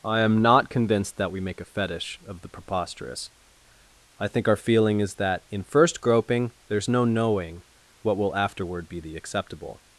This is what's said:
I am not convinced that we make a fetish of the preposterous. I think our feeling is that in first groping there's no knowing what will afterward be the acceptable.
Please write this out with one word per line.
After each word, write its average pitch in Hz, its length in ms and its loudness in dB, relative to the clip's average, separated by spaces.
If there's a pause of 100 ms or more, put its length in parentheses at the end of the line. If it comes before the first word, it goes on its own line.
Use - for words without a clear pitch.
I 110 180 0
am 110 200 4
not 120 280 6
convinced 107 480 0
that 92 140 -2
we 95 80 -6
make 92 220 -6
a 87 40 -10
fetish 87 640 -6
of 90 140 -12
the - 80 -16
preposterous. - 800 -8 (880)
I 104 100 -4
think 113 200 0
our 107 80 6
feeling 107 460 4
is 98 140 -4
that 92 360 -2
in 101 100 -8
first 156 380 2
groping 120 520 2 (160)
there's 104 200 -2
no 123 160 2
knowing 107 600 -2 (380)
what 104 140 0
will 101 180 0
afterward 90 540 -4
be 87 140 -10
the 80 140 -14
acceptable. 78 680 -8 (160)